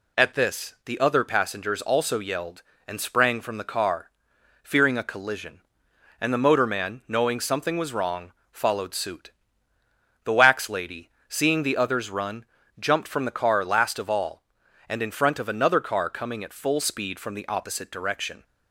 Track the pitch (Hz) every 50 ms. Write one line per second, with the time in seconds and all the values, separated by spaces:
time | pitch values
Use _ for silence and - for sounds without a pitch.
0 | _ _ _ - 127 127 - 143 123 104 - - - - _ _ _ - 117 -
1 | 131 147 139 139 117 - 113 104 95 - - 104 95 104 104 95 - - 127 147
2 | 156 - 131 110 98 98 95 87 87 85 87 - _ _ _ _ _ - 101 107
3 | - - - 123 123 123 120 113 107 - 113 107 101 - - 117 107 98 87 -
4 | - _ _ _ _ _ _ _ _ _ _ _ _ - - 139 139 139 127 120
5 | 110 - - 101 95 107 104 98 - 80 - 90 _ _ _ _ _ _ _ _
6 | _ _ _ _ 113 120 127 123 127 143 156 139 127 113 104 98 92 95 110 127
7 | _ - 110 113 120 120 120 120 - - 139 147 - 170 165 170 165 143 123 107
8 | 95 90 87 90 87 90 _ _ _ _ _ - - 113 104 101 95 90 - -
9 | - 101 90 - _ - _ _ _ _ _ _ _ _ _ _ _ _ _ _
10 | _ _ _ _ _ 120 113 113 127 131 131 - - - 104 95 90 87 90 82
11 | 82 _ _ _ _ _ - - 147 156 160 160 147 139 131 - 127 120 131 123
12 | 113 107 98 98 101 101 107 117 123 _ _ _ _ _ _ - - - 151 160
13 | 147 - - 147 135 120 - - 127 117 110 101 95 90 101 110 117 - - -
14 | 104 98 107 104 92 78 - _ _ _ _ _ _ _ _ _ - - 110 113
15 | 113 107 - - 143 139 147 - 117 110 107 107 127 170 175 156 - - 113 98
16 | 87 85 - - 120 117 120 110 98 - - - - 139 143 151 - - - -
17 | 104 92 92 - - 110 101 104 - - 104 95 - 104 - - 95 _ - 92
18 | 90 98 101 - - - - - _ _ _ _ _ _